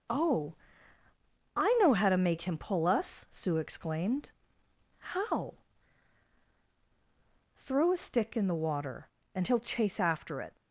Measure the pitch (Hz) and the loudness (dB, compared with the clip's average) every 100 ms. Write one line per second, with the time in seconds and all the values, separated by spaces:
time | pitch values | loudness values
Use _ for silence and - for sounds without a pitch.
0 | - 254 330 190 151 - - - - - | -4 0 2 0 -2 -12 -20 -20 -20 -20
1 | _ _ _ _ _ - 330 480 370 196 | _ _ _ _ _ 0 2 6 6 6
2 | 202 185 180 165 - 160 - 185 165 233 | 4 4 2 0 -4 -6 -2 0 2 2
3 | - - - - 190 160 156 - 165 156 | 0 -12 -16 -6 -2 -2 -2 -8 -6 -4
4 | 185 277 - _ _ _ _ _ _ _ | -2 -2 -6 _ _ _ _ _ _ _
5 | - 359 427 254 131 - _ _ _ _ | -8 -4 -2 -2 -4 -12 _ _ _ _
6 | _ _ _ _ _ _ _ _ _ _ | _ _ _ _ _ _ _ _ _ _
7 | _ _ _ _ _ _ - 269 339 359 | _ _ _ _ _ _ -2 2 2 2
8 | - 240 214 233 196 165 160 147 143 120 | -2 -2 -2 -2 -2 0 -2 -2 -4 -10
9 | - _ _ 185 180 240 - - 208 - | -16 _ _ -4 0 0 0 -2 -2 0
10 | 175 156 - 139 90 _ _ | 0 -2 -6 -8 -8 _ _